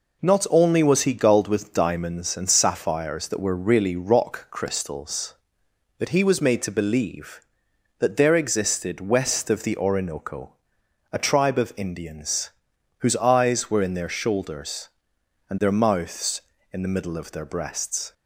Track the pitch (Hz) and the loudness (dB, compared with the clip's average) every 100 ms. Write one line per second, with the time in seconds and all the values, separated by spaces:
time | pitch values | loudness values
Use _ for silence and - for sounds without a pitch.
0 | _ _ 165 196 - 160 170 165 151 131 | _ _ 2 2 4 6 6 6 6 4
1 | - 113 110 104 101 104 - - 85 85 | 2 4 6 6 4 -2 0 0 0 0
2 | 85 87 87 - 92 - 98 - - 80 | -4 -6 -6 -6 0 2 2 0 -4 -4
3 | 80 78 - - 95 90 95 117 95 90 | -4 -8 -6 -4 -2 -2 2 4 4 -2
4 | 90 120 - - - - - - - 71 | 2 2 2 -10 -12 -8 -6 -6 -6 -10
5 | 73 - - _ _ _ _ _ _ _ | -8 -8 -10 _ _ _ _ _ _ _
6 | 117 170 196 165 143 117 - 104 104 123 | -2 2 2 2 2 0 0 -2 0 0
7 | 101 78 - - _ _ _ _ _ _ | -2 -8 -16 -20 _ _ _ _ _ _
8 | 117 117 147 165 147 110 101 - 92 82 | -2 4 4 4 0 -2 -2 -4 -6 -8
9 | 95 123 139 - - 104 113 101 98 98 | 0 0 2 -4 -2 -2 0 -2 0 -2
10 | 90 76 - 69 65 _ _ _ _ _ | -4 -8 -10 -12 -14 _ _ _ _ _
11 | _ - - 143 139 127 113 - 95 87 | _ -6 0 2 2 0 -2 -4 -8 -8
12 | 80 78 78 - - _ _ _ _ _ | -10 -10 -6 -6 -6 _ _ _ _ _
13 | 123 110 120 127 123 120 - 107 92 90 | -2 2 4 4 4 0 0 0 0 -2
14 | 85 - 120 101 92 76 - - - _ | -6 -4 -2 -2 -4 -12 -10 -12 -14 _
15 | _ _ _ _ _ 95 101 101 113 95 | _ _ _ _ _ -2 0 4 2 2
16 | 82 - - - _ _ _ 92 95 95 | -4 -8 -6 -8 _ _ _ -8 -4 -4
17 | 85 82 73 80 76 87 73 - - - | -4 -8 -8 -10 -8 -6 -6 -8 -8 -8
18 | - _ | -10 _